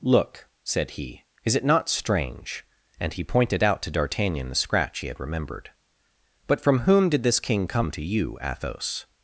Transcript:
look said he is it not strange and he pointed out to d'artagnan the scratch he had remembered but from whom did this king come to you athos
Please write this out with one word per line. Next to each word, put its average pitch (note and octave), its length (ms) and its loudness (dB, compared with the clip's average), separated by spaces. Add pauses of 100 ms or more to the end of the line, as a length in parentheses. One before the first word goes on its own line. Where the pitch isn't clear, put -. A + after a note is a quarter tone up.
look - 460 2 (160)
said - 280 -2
he - 320 -10 (220)
is A2+ 100 2
it - 80 0
not D3+ 260 2
strange C2 760 -4 (340)
and E2 140 -4
he F2 100 -6
pointed A#2+ 400 2
out G#2 200 2
to D#2 80 -8
d'artagnan D2+ 580 -2
the B1+ 60 -10
scratch - 440 -2
he C#2+ 100 -8
had - 120 -10
remembered C#2 500 -6 (760)
but C#3+ 120 2
from C3+ 200 4
whom F#3+ 300 6
did C#3+ 120 2
this A#2+ 180 2
king G2+ 280 0
come A#2 240 0
to D2+ 100 -8
you D#2+ 400 -2
athos - 640 -6 (180)